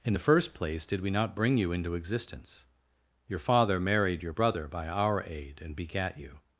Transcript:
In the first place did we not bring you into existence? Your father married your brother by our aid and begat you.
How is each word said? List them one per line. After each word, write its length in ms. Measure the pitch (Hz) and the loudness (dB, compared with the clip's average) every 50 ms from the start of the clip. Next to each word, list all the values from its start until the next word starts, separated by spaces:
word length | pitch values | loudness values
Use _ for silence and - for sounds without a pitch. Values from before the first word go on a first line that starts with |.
| - | 2
In 100 | 120 | 0
the 60 | 101 | 0
first 360 | 101 - - 151 175 170 - - | 2 6 6 6 6 4 0 -6
place 320 | - 90 78 80 82 - | -4 -4 -2 -2 -4 -4
did 160 | - 101 95 | -4 -4 -2
we 80 | 92 98 | 0 0
not 260 | 95 104 113 98 92 | 2 2 0 0 0
bring 220 | 98 110 123 135 | 0 2 4 4
you 140 | 120 95 85 | 4 2 2
into 220 | 87 90 87 85 85 | 0 -2 -2 -2 -4
existence? 720 | 87 85 90 110 120 - - - 65 - - - - - _ _ _ _ _ _ _ _ _ _ _ _ | -4 -4 -4 -4 -4 -4 -6 -12 -14 -14 -16 -18 -20 -20 _ _ _ _ _ _ _ _ _ _ _ _
Your 120 | - 101 82 | -8 -6 -4
father 400 | - - 123 120 117 101 95 90 | 2 4 6 6 6 4 2 2
married 440 | 90 95 104 107 101 92 90 82 | 2 2 4 4 4 2 0 -2
your 100 | 87 85 | -4 -6
brother 380 | 80 - 113 117 104 85 76 | 0 2 2 2 2 0 -6
by 200 | 71 80 85 80 | -6 -6 -6 -6
our 360 | 82 87 101 101 107 104 95 - | -4 -2 0 2 2 2 0 -4
aid 380 | 90 82 76 71 69 71 - | -6 -8 -10 -10 -12 -14 -12
and 140 | 85 80 76 | -12 -10 -8
begat 420 | 80 87 80 - 98 95 90 - | -8 -8 -4 -2 -2 -2 -2 -4
you. 220 | 73 71 71 71 73 _ _ _ | -8 -14 -14 -16 -20 _ _ _